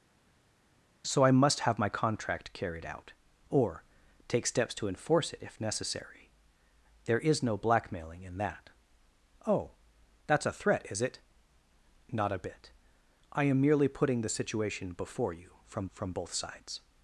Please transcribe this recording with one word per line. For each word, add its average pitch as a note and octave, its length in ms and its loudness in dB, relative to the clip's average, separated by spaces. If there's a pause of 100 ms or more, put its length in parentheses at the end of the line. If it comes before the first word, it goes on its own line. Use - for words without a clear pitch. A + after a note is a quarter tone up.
(1040)
So - 180 4
I C3 60 10
must C3 300 6
have A#2 180 2
my G#2 100 2
contract - 640 -4
carried E2+ 320 -8
out, D2 280 -12 (360)
or A#2 360 0 (440)
take A#2 200 -2
steps - 260 0
to G#2+ 140 -4
enforce D3+ 460 -2
it - 60 -16
if - 200 -16
necessary. - 720 -8 (720)
There A#2 160 2
is D3 240 2
no A2+ 120 0
blackmailing F#2 680 0
in F2+ 140 -10
that." G2 320 -6 (760)
"Oh, D3 300 0 (500)
that's D3+ 220 2
a G2+ 100 -4
threat, - 320 0
is G2+ 120 -4
it?" - 180 -2 (880)
"Not G#2 220 -2
a F#2 100 -6
bit. - 300 -14 (600)
I D3 120 0
am C3+ 180 4
merely C#3+ 260 6
putting C3 340 0
the A2 80 -2
situation G#2+ 640 -4
before F#2+ 380 -4
you E2+ 320 -16
from G2 240 -6
from F#2 220 -8
both E2+ 240 -8
sides." - 460 -10 (240)